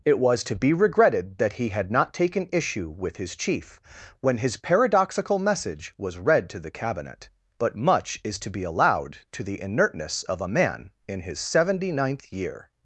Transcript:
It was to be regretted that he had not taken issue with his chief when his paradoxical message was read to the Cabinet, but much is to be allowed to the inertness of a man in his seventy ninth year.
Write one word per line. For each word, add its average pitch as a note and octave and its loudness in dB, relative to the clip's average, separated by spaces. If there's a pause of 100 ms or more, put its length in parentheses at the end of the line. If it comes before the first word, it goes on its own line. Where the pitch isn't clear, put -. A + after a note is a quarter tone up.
It C#3+ 6
was B2 4
to A#2+ -2
be C3 4
regretted E3 4
that G#2+ 2
he A#2+ -2
had F#2+ -4
not C#3 2
taken F3 0
issue A2+ -2
with E2+ -6
his F#2 -6
chief - -4 (400)
when B2+ 2
his A#2+ 0
paradoxical G3 2
message A2+ -4
was F2+ -6
read A2 2
to F#2+ -12
the D#2 -10
Cabinet, E2 -8 (300)
but A#2 0
much B2+ 0
is G#2+ -6
to - -8
be F#2+ -6
allowed E2+ 0 (140)
to - -10
the G2 -6
inertness G2 -2
of F#2 -4
a F#2 -4
man F#2+ -2 (180)
in G2 -8
his E2 -8
seventy F3+ 0
ninth C#3 -4
year. F2+ -8 (140)